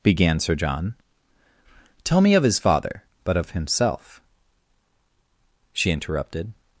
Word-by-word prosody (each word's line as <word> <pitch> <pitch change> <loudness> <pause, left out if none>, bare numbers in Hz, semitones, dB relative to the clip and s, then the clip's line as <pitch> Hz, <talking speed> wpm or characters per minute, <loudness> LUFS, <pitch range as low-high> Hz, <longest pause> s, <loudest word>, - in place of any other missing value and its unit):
began 85 -5 +4
Sir 80 - 0
John. 80 +8 -4 1.1
"Tell 180 +3 +4
me 200 +1 +7
of 195 - +6
his 105 -7 +3
father, - - 0 0.2
but 95 -1 0
of 85 - -4
himself," 80 -4 -2 1.5
she - - +1
interrupted. 80 +5 -6
90 Hz, 115 wpm, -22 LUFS, 80-110 Hz, 1.5 s, me